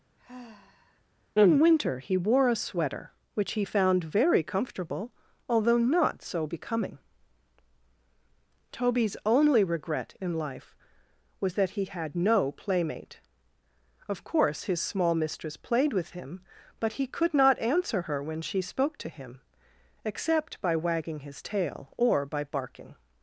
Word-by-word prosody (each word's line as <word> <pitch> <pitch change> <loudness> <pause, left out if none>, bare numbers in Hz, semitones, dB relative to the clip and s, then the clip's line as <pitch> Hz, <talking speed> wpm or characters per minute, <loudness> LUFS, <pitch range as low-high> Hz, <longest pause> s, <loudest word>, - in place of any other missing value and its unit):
In 210 +7 +8
winter 315 - +4
he 185 +7 0
wore 245 +8 +4
a 235 - +2
sweater, 165 -9 -3 0.2
which 205 -2 -1
he 215 -2 -1
found 185 -3 +2
very 210 - +3
comfortable, 190 - -4 0.4
although 235 0 +4
not 295 +8 +2
so 160 -3 -3
becoming. 195 +4 -4 1.7
Toby's 245 -4 0
only 245 0 +5
regret 165 -3 -3
in 180 -3 -3
life 150 -5 -6 0.6
was 190 -2 -1
that 195 -3 +1
he 200 -2 -2
had 170 -4 -6
no 190 -5 +3
playmate. 180 -4 -3 0.9
Of 200 -3 -5
course 155 - +1
his 180 -4 -1
small 175 -3 +1
mistress 155 -1 -3
played 265 +5 +1
with 180 -4 -2
him, 180 0 -10 0.4
but 220 -1 -1
he 275 - -1
could 335 +5 -1
not 270 -2 +6
answer 230 - 0
her 150 -5 -3
when 160 +2 -5
she 190 +3 -1
spoke 270 - -2
to - - -7
him, 130 -5 -14 0.6
except 315 +8 -1
by 170 -4 +1
wagging 165 -2 -2
his 140 0 -12
tail 185 -9 -4
or 235 -13 +3
by 145 +1 -3
barking. 140 -3 -7
190 Hz, 135 wpm, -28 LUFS, 160-235 Hz, 1.7 s, In